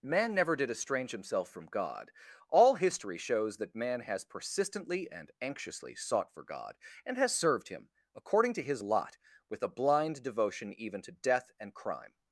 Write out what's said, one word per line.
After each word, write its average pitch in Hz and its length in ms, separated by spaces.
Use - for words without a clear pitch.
Man 202 300
never 170 220
did 131 160
estrange 131 400
himself 95 380
from 85 180
God. 67 440
All 240 260
history 151 420
shows 110 400
that 98 180
Man 123 260
has 98 240
persistently 190 880
and 82 180
anxiously 123 520
sought - 400
for 73 100
God, 60 340
and 254 120
has 247 200
served 143 300
Him, 85 220
according 233 380
to 165 100
his 127 200
lot, 101 360
with 104 120
a 107 60
blind 143 560
devotion 107 500
even 101 280
to - 100
death 127 460
and 104 160
crime. 60 400